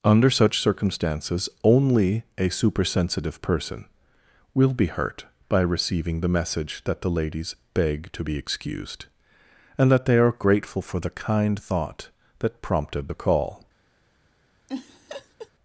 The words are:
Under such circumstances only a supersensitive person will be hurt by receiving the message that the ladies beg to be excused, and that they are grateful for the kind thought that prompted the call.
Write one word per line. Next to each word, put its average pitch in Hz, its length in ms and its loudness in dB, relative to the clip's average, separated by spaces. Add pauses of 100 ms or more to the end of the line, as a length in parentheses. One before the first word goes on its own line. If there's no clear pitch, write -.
Under 110 280 6
such - 280 4
circumstances 87 880 -2 (140)
only 113 640 4 (140)
a 92 100 0
supersensitive 87 920 -2
person - 420 -4 (680)
will 135 180 4
be 113 140 2
hurt - 400 -6 (240)
by 98 100 4
receiving 85 600 -2
the 87 60 0
message 82 560 -4
that - 180 -4
the 95 80 -2
ladies 80 440 -4 (200)
beg 80 400 -2
to 85 100 -8
be 76 140 -4
excused, - 680 -10 (680)
and 131 160 6
that 127 140 2
they 123 100 4
are 120 160 4
grateful 98 480 2
for 90 200 -6
the 95 100 -6
kind 104 500 -2
thought - 520 -6 (300)
that - 220 -4
prompted 73 480 -4
the 80 60 -8
call. 76 500 -2 (2000)